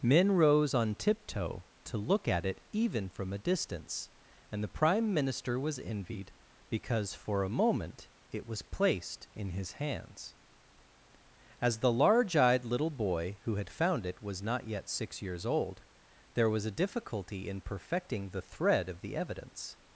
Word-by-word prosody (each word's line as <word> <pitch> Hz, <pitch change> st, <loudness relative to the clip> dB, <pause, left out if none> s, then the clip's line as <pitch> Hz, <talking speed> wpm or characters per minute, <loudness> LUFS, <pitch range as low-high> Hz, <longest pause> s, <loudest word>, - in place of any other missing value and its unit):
Men 165 Hz, +11 st, +7 dB
rose 150 Hz, -5 st, +6 dB
on 115 Hz, -4 st, +2 dB
tiptoe 105 Hz, -, -1 dB, 0.2 s
to -, -, -5 dB
look 120 Hz, -, +1 dB
at 85 Hz, -1 st, +2 dB
it 95 Hz, -, -2 dB
even 210 Hz, -, 0 dB
from 95 Hz, 0 st, -6 dB
a 100 Hz, -, -3 dB
distance, 175 Hz, -, -2 dB, 0.4 s
and 105 Hz, 0 st, -3 dB
the 105 Hz, -, -7 dB
Prime 205 Hz, +7 st, +5 dB
Minister 135 Hz, -5 st, 0 dB
was 150 Hz, +1 st, -1 dB
envied 100 Hz, -4 st, -7 dB, 0.4 s
because 110 Hz, -2 st, -1 dB
for 100 Hz, -2 st, -1 dB
a 95 Hz, -, -1 dB
moment -, -, +1 dB, 0.2 s
it -, -, -6 dB
was 115 Hz, -2 st, -5 dB
placed 190 Hz, -, 0 dB
in 100 Hz, -3 st, -5 dB
his 95 Hz, 0 st, -5 dB
hands. 145 Hz, -4 st, -6 dB, 1.3 s
As 120 Hz, -2 st, +2 dB
the 125 Hz, +1 st, +5 dB
large 195 Hz, -, +6 dB
eyed 125 Hz, -3 st, +6 dB
little 125 Hz, +7 st, +1 dB
boy 95 Hz, -, -2 dB
who 115 Hz, -, -2 dB
had 100 Hz, 0 st, -4 dB
found 165 Hz, -, +1 dB
it 90 Hz, -, -7 dB
was 100 Hz, -2 st, -5 dB
not 115 Hz, +3 st, -2 dB
yet 105 Hz, -3 st, -5 dB
six -, -, -3 dB
years 90 Hz, -3 st, -6 dB
old, -, -, -1 dB, 0.5 s
there 115 Hz, -2 st, +4 dB
was 110 Hz, -1 st, 0 dB
a 110 Hz, -, -1 dB
difficulty 110 Hz, -, -3 dB
in 95 Hz, -1 st, -5 dB
perfecting 105 Hz, -, -4 dB
the -, -, -5 dB
thread 90 Hz, -, +2 dB
of 85 Hz, -1 st, -9 dB
the -, -, -7 dB
evidence. -, -, -6 dB
115 Hz, 165 wpm, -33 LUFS, 100-150 Hz, 1.3 s, Men